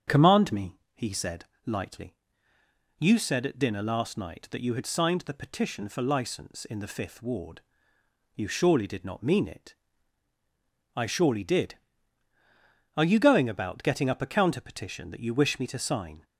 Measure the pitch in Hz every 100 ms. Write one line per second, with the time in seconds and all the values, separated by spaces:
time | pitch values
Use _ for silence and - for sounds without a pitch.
0 | - 135 170 202 196 101 95 _ _ _
1 | 113 95 92 85 - _ - 104 92 -
2 | 90 _ _ _ _ _ _ _ _ _
3 | 156 226 - 131 135 123 131 101 107 117
4 | 110 - 87 82 - - 120 117 - -
5 | 165 180 - 139 - - 233 - 101 -
6 | 127 143 120 - - - - 107 - -
7 | 98 - 117 113 82 82 _ _ _ _
8 | _ _ _ - 104 - 180 151 98 98
9 | 95 90 120 196 98 - - _ _ _
10 | _ _ _ _ _ _ _ _ _ -
11 | 113 - 165 110 90 175 98 - _ _
12 | _ _ _ _ _ _ _ _ _ -
13 | 165 214 285 233 123 104 92 85 - 131
14 | 131 127 135 - 180 127 - - 95 -
15 | 85 - 117 120 143 - 127 123 - 123
16 | 85 78 _